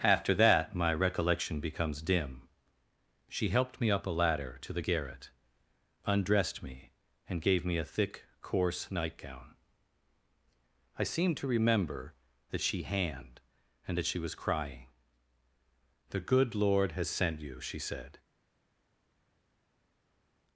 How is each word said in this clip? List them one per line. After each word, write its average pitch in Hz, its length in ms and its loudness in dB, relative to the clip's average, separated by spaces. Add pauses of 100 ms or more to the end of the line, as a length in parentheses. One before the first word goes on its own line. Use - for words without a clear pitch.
After 98 300 4
that 92 400 6
my 85 220 2
recollection 85 640 0
becomes 78 420 -2
dim. 80 480 -2 (800)
She 104 200 -2
helped 123 300 0
me 113 120 2
up 98 160 0
a 90 40 -2
ladder 78 500 2
to - 120 -10
the 85 80 -2
garret, 78 500 -2 (760)
undressed 101 580 0
me, 64 300 -12 (340)
and 87 140 -4
gave 90 240 2
me 87 120 0
a 80 80 -2
thick - 380 -4 (180)
coarse 90 500 -2
nightgown. 80 640 -6 (1400)
I 107 60 -2
seem 170 320 0
to - 120 -6
remember 107 680 0 (360)
that 87 100 -2
she 90 220 -4
hand, 73 580 -4 (460)
and 90 100 -2
that 85 80 -2
she - 140 -4
was 82 160 -4
crying. 73 520 -4 (1200)
"The 98 100 -2
good 127 340 2
Lord 98 380 2
has 85 160 -2
sent 80 320 -2
you," 67 180 -10
she - 200 -10
said. 69 400 -8 (2250)